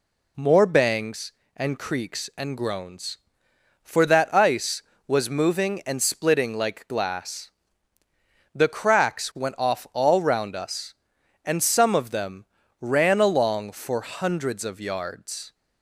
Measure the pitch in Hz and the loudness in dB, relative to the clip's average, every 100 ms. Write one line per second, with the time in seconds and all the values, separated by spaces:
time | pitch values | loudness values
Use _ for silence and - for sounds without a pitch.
0 | _ _ _ - 139 170 202 151 120 110 | _ _ _ -4 4 6 6 4 4 0
1 | 110 110 - _ _ - 139 139 - 143 | -4 -10 -14 _ _ -6 -4 -4 -4 -4
2 | 107 - - - 139 127 117 98 90 90 | -4 -10 -12 -10 -10 -4 -4 -4 -10 -14
3 | - - _ _ _ _ _ _ - 165 | -14 -14 _ _ _ _ _ _ -2 2
4 | 156 160 - 180 208 120 - - _ _ | 6 4 4 4 4 2 -4 -8 _ _
5 | - 139 123 143 160 175 196 202 - 135 | -2 0 0 0 0 0 -4 -4 -6 -4
6 | - - 160 151 120 110 110 - - 120 | -4 0 2 2 0 -4 -4 -6 -8 -4
7 | 95 92 - - - _ _ _ _ _ | -4 -4 -10 -14 -16 _ _ _ _ _
8 | _ _ _ _ _ 139 156 - 214 214 | _ _ _ _ _ 0 0 2 2 4
9 | 123 - - 135 131 - 127 120 - 123 | 2 -2 -10 -6 -8 -2 -2 -2 -6 0
10 | 135 185 160 117 104 95 95 - - _ | 4 4 2 0 -4 -8 -10 -10 -12 _
11 | _ _ _ _ - 165 - - 233 185 | _ _ _ _ -6 -2 0 4 4 4
12 | 120 110 98 95 _ _ _ _ 120 139 | 0 -6 -6 -10 _ _ _ _ 0 2
13 | 170 202 208 156 113 107 104 - - 120 | 4 4 4 4 2 0 -6 -12 -6 -6
14 | - - 185 175 135 107 110 101 101 95 | -6 -6 -4 -2 -4 -4 -8 -6 -6 -4
15 | 87 - - - - _ _ _ | -6 -10 -14 -14 -14 _ _ _